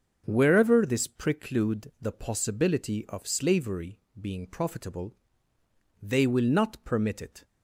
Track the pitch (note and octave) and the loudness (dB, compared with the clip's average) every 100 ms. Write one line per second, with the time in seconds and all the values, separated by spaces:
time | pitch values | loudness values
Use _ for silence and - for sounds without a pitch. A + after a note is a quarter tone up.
0 | _ _ - A2 C#3+ F#3 A3+ A#3 F3 A#2 | _ _ -2 2 6 6 6 4 4 -2
1 | - - D#3+ D3+ - B2 G#2+ G#2+ - _ | -4 -4 -4 -4 -2 0 0 -2 -8 _
2 | G#2+ - - A2 - G#2 F3 D#3 - G#2+ | -8 -6 -6 -4 -4 0 0 0 -2 -6
3 | - G2 - - C#3+ F#3 A#2+ F#2 F2 G#2 | -4 -10 -6 -2 2 0 0 -6 -8 -12
4 | _ - G2+ F#2 F2+ - E3 - F#2+ F2+ | _ -10 -8 -8 -10 -6 -6 -6 -10 -8
5 | F#2+ _ _ _ _ _ _ _ _ _ | -10 _ _ _ _ _ _ _ _ _
6 | G2+ B2+ C3+ B2 A#2+ E3 A3 - - A#2 | -2 2 4 4 4 2 0 -4 -4 -2
7 | G#2+ - - - _ _ | 0 -4 -12 -16 _ _